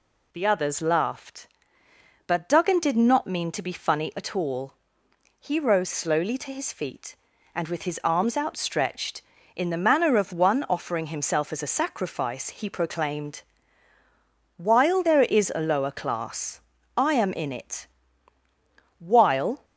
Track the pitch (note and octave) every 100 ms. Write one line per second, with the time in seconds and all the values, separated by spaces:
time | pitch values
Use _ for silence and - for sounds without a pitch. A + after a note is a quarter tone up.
0 | _ _ _ E3+ G3+ G3+ D3 C#3+ D#3+ E3+
1 | B2+ B2 - - - _ _ _ _ _
2 | _ _ - F3 - D4+ F4+ F#4 D4+ A#3
3 | A#3 C4 - F#3 E3+ D#3+ F3+ F3+ - D3+
4 | D#3 - - G3+ D3+ B2+ C3+ _ _ _
5 | _ _ _ _ - D4+ C#4 G3 F3+ -
6 | E3 D#3 F#3+ B3+ - C4+ C#4 - C#3 -
7 | - - _ _ _ - D#3+ F3 F#3 E3
8 | - E3 A3+ D4 D4+ - - D#3 C3 -
9 | - - _ _ _ - F3 E3+ G3 D4
10 | E4+ A#3 F#3+ E3 F3+ B3 C#4 F3+ - E3+
11 | D#3 D#3 - D#3 D3+ D3+ C#3+ - E4+ -
12 | F3+ - B2+ C3 - - G#3 - E3 -
13 | D3+ D3 D3 - _ _ _ _ _ _
14 | _ _ _ _ _ - F3+ A3+ D4+ F#4
15 | E4+ D4+ B3 A3 F#3+ - D#3+ D3 C#3 -
16 | C#3+ A2+ A2+ - - - _ _ _ -
17 | C#4+ C#4+ G3 E3+ D3 B2+ - - - _
18 | _ _ _ _ _ _ _ _ _ _
19 | E3+ A#3 F#3 C3+ D#3+ C#4 _